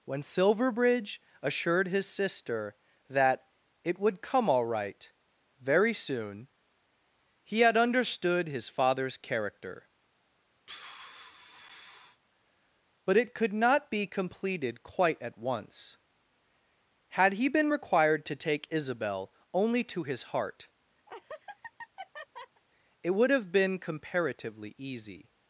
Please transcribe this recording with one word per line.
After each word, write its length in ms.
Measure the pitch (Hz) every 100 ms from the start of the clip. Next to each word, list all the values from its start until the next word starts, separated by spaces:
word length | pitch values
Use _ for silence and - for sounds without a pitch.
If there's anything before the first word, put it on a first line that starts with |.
When 160 | - 139
Silverbridge 1000 | 143 - 196 208 254 220 247 247 208 - _ _
assured 460 | 143 - 170 175 190
his 200 | 196 196
sister 680 | - 196 - - 113 104 _ _ _ _
that 400 | 135 131 127 _ _ _ _
"it 160 | 165 180
would 220 | 202 185
come 280 | - 262 208
all 160 | 127
right 460 | 117 110 101 - - _ _ _ _ _
very 340 | 127 160 226
soon," 560 | 214 - 127 107 101 127 _ _ _ _ _ _ _ _ _
he 160 | - 220
had 180 | 233 220
understood 720 | 240 247 233 - 175 175 170
his 200 | 135 -
father's 480 | - 131 131 131
character. 760 | - - 120 104 _ 92 - _ _ _ _ _ _ _ _ - - - - - - - - - - - - - - - _ _ _ _ _ _ _ _ _ -
But 120 | 190
it 180 | 240 -
could 180 | 220
not 340 | 214 240 285 294
be 200 | 214 196
completed 760 | - 185 - 190 185 127 117
quite 400 | - - 175 151
at 160 | 120 104
once. 600 | 120 117 - - - - _ _ _ _ _ _ _ _ _ _ _
Had 240 | - 190
he 140 | 190 269
been 220 | 311 302
required 560 | 294 - 175 156 156 -
to 100 |
take 360 | 147 170 151 -
Isabel 640 | 160 135 120 107 98 98 _ _
only 300 | 180 220 240
to 200 | 240 180
his 260 | 147 127 -
heart, 380 | 135 101 - - _ _ _ _ 427 _ 622 - 807 906 _ 932 - 740 605 587 - 508 _ _ _ _ _
it 80 | 170
would 180 | 196 254
have 220 | 269 190
been 260 | 190 190 185
comparatively 960 | - 156 - 180 160 - 117 107 104 -
easy. 520 | 135 123 104 92 - _